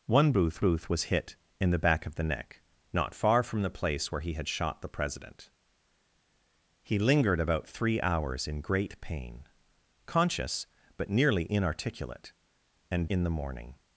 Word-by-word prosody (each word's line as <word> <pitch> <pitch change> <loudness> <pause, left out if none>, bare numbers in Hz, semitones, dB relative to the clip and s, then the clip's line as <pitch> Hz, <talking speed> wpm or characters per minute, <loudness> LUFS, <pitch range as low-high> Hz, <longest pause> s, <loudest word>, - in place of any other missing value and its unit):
One 145 +6 +7
Booth 85 - +1
Booth 85 -5 +1
was - - +2
hit - - -1 0.2
in 90 - +3
the 90 - +3
back 80 -1 +3
of 80 - -9
the 80 - -2
neck, 80 - -4 0.3
not - - 0
far 115 +3 +5
from 110 -3 -3
the 95 - 0
place 75 -3 -2
where 75 - -3
he 85 0 -4
had 75 -2 -6
shot - - -2
the - - -7
President. 75 -2 -7 1.3
He 105 - 0
lingered 110 - +5
about 80 -1 0
three 115 -1 0
hours 75 -8 0
in 75 -1 -5
great 95 +3 -1
pain, 65 -5 -10 0.6
conscious 170 0 +1 0.3
but - - -5
nearly 105 - +3
inarticulate, 90 -10 -3 0.6
and 85 -2 -1
in 90 +2 0
the 85 - 0
morning. 65 -5 -7
85 Hz, 165 wpm, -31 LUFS, 75-105 Hz, 1.3 s, One